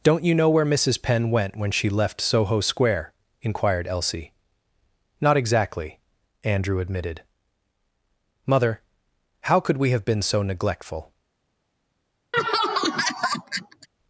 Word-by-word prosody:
"Don't 155 +1 +4
you 170 -1 +4
know 160 -1 +5
where 155 -1 +4
Missus 140 -5 +2
Penn 115 +2 0
went 105 -4 0
when 105 -2 -3
she 105 +2 +1
left 105 -1 -1
Soho 110 -3 +2
Square?" 95 - 0 0.3
inquired 100 -5 -1
Elsie. 85 -2 -3 0.9
"Not 145 0 +5
exactly," 110 - -1 0.4
Andrew 100 -2 -1
admitted. 90 -3 -6 1.3
"Mother, 120 -4 +2 0.6
how 175 +6 +4
could 170 -4 -1
we 135 -1 +2
have 125 -4 0
been 105 -1 -1
so 105 +2 +2
neglectful? 95 -3 -5
110 Hz, 110 wpm, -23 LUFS, 95-135 Hz, 1.3 s, know